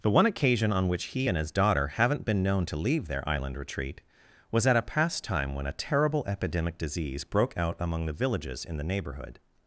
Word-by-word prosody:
The 105 - +2
one 105 - +7
occasion 125 - +3
on 95 -1 +2
which 90 -1 -1
he 130 0 -1
and 90 - +2
his 80 +1 -3
daughter 95 -8 +3
haven't 120 - +2
been 105 -4 +1
known 95 -2 +1
to 75 - -4
leave 125 - 0
their 70 0 -4
island 70 -2 -2
retreat 70 -1 -7 0.5
was 115 +2 +3
at 125 -2 +7
a - - +4
past 155 +9 0
time 70 -4 -2
when 70 0 -5
a 70 - -3
terrible 150 - +1
epidemic 85 -4 -2
disease 75 -3 -4
broke - - +1
out 85 0 -1
among 85 -1 -2
the 80 - -2
villages 65 -4 -2
in 85 - -7
the 75 - -5
neighborhood. 75 -7 -5
85 Hz, 215 wpm, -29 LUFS, 75-110 Hz, 0.5 s, one